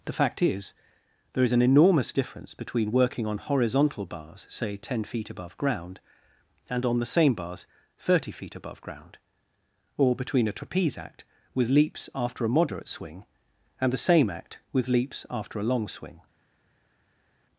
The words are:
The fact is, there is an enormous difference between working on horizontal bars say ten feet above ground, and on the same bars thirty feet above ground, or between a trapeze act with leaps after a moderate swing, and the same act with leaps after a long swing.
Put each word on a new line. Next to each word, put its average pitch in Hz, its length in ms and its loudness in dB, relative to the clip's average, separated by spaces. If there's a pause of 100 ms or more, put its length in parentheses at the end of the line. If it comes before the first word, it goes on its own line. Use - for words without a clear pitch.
The 135 80 -4
fact - 280 0
is, 104 320 0 (600)
there 127 100 2
is 120 100 4
an 120 80 6
enormous 143 500 6
difference - 420 -4
between 110 380 -2
working 123 340 2
on 107 120 -2
horizontal 131 680 0
bars 82 440 -14
say 104 260 -6
ten 113 280 -6
feet 110 260 -6
above 90 280 -12
ground, 92 420 -4 (720)
and 123 160 -2
on 120 120 2
the 120 80 0
same 151 280 4
bars 90 320 -8 (320)
thirty 175 340 0
feet - 240 -12
above 85 260 -12
ground, 78 360 -14 (800)
or 127 180 4
between 123 320 0
a 104 60 -2
trapeze 170 440 -2
act - 260 -14 (300)
with 120 160 0
leaps 147 460 2
after 123 280 -2
a 113 60 0
moderate 127 400 0
swing, 82 340 -10 (560)
and 127 140 0
the 135 40 -2
same 156 320 4
act - 300 -10 (140)
with 127 140 0
leaps 123 420 0
after 110 300 -6
a 101 40 -2
long 117 240 0
swing. 80 340 -14 (1400)